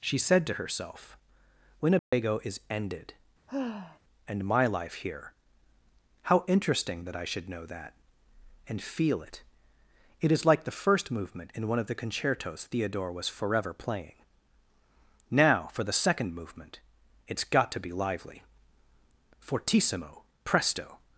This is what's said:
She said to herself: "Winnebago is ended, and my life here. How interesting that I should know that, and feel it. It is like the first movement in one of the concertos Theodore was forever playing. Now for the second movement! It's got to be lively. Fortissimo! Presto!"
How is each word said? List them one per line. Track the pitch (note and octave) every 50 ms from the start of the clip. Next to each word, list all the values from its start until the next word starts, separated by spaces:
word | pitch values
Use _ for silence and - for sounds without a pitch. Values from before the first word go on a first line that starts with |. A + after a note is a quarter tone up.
She | - - C#3+
said | C3 - - F#3 F#3 D#3
to | - -
herself: | - F#2 - - - F2+ E2+ - - - - - - _ _ _ _ _ _ _ _ _ - _ _
"Winnebago | - D#3+ F#3+ F3+ _ _ - B2 A2 A2 G#2+ A2 -
is | A2+ G2 - _ _
ended, | A2 G#2+ G#2+ F#2+ F2+ D#2+ - - - _ _ _ _ _ _ - B3 C#4 C4 A#3+ G#3+ G3+ F3+ E3 D#3 _ _ _ _ _ _
and | - G#2+ G2+ F#2+
my | G2 G#2+ B2 B2+
life | A#2 G2+ F2 E2+ F2 -
here. | - - F#2+ D#2 C#2+ - - _ _ _ _ _ _ _ _ _ _ _ _ _ _ _ _ _ _ -
How | - F3+ F3+ -
interesting | - F#3 G3 - - C#3 - - - F2+ F2 F2
that | F2+ E2+
I | F2 F2
should | - - G2 F2 F#2
know | F2+ E2+ E2
that, | E2+ F2 E2+ D2+ - _ _ _ _ _ _ _ _ - - - - - - -
and | - A2+ F#2+ -
feel | - - - D#3+ D#3 B2 E2
it. | D#2 - - - - - _ _ _ _ _ _ _ _ _ _ _ _ - _
It | - D3+
is | D#3+ C#3 -
like | D#3+ D#3 D3+ -
the | E3+
first | - - - G3 G3+ F#3 - -
movement | B2 G#2+ F#2+ - - F2+ E2 - -
in | A2+ A2 G#2+
one | A#2 A#2+
of | A2
the | - A#2+
concertos | - A#2 A2 - - - C#3 B2+ - - F2+ D#2 - -
Theodore | - - A#2+ G#2+ G2+ G2 G2+ F#2+ F2+
was | F2 F2+ F2 -
forever | - - A2 G2+ A2 A2+ F#2+ F2+
playing. | E2 - - B2 A2+ G2 D#2+ D2+ - _ _ _ _ _ _ _ _ _ _ _ _ _ _ _ _ _ _ _ _ _ _ _
Now | A#2+ C3+ D3+ D#3 B2 F#2 - -
for | - - G#2+
the | G2+
second | - - - F#3 E3 - B2 F2+ E2
movement! | E2+ E2 - - E2 D#2 - - - - _ _ _ _ _ - - _ -
It's | G2+ - -
got | - - C3+ A#2+ -
to | - A#2
be | - F2
lively. | F2 F#2 G2 F#2+ F#2 E2+ - - - - - _ _ _ _ _ _ _ _ _ _ _ _ _ _ _ _ _ - _
Fortissimo! | - - C#3+ A#2+ - - - A3+ - - - F2 D#2 D2 D2 - _ _ _ _ _
Presto!" | - - E3+ - - - - D#2 - - - _ _ _